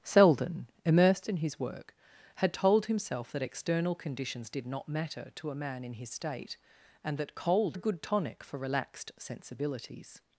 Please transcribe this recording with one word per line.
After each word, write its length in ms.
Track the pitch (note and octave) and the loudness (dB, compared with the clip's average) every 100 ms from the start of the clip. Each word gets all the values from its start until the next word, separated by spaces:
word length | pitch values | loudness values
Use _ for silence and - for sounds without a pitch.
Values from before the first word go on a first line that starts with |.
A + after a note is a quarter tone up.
Selden, 640 | - G3+ F#3+ B2 B2 - B2 _ | 6 8 10 8 0 -6 -10 _
immersed 440 | E3+ E3 F#3 F#3+ - | 4 8 8 4 -2
in 80 | F3+ | -2
his 220 | D3+ - | -4 -4
work, 360 | B2 - - _ _ - - | -6 -6 -16 _ _ -20 -20
had 180 | - F#3 | -2 -2
told 340 | - F#3+ G#3+ G3+ | 4 4 4 4
himself 440 | A3 - B2 A#2+ | -4 -2 -6 -4
that 100 | C#3+ | -6
external 540 | B2+ - - E3 F3 | -6 -6 -2 0 0
conditions 540 | E3+ - C3 C3 B2 A#2 | -4 -6 -6 -6 -8 -8
did 160 | C#3 | -8
not 240 | B2 C3+ - | -6 -8 -4
matter 420 | D3+ D#3+ - - | -6 -4 -8 -12
to 160 | - D#3 | -10 -8
a 40 | |
man 280 | C#3 C#3+ B2+ | -6 -6 -8
in 100 | B2 | -10
his 160 | A2+ A#2+ | -10 -12
state, 480 | - D#3+ B2+ - - _ _ - _ | -8 -8 -8 -10 -16 _ _ -20 _
and 140 | - D3 | -6 -4
that 180 | D3 | -6
cold 420 | - E3+ F#3+ G3+ | -4 2 2 2
a 60 | E3+ | -2
good 240 | - F3 | -4 -4
tonic 400 | - G#3 D3 - | -2 -2 -2 -8
for 160 | - C#3 | -12 -8
relaxed 540 | C3 C3+ - - - - | -2 -2 -4 -14 -16 -16
sensibilities. 1040 | - B2 - A#2 D3 B2+ - - - - _ | -14 -12 -12 -6 -4 -4 -10 -16 -16 -20 _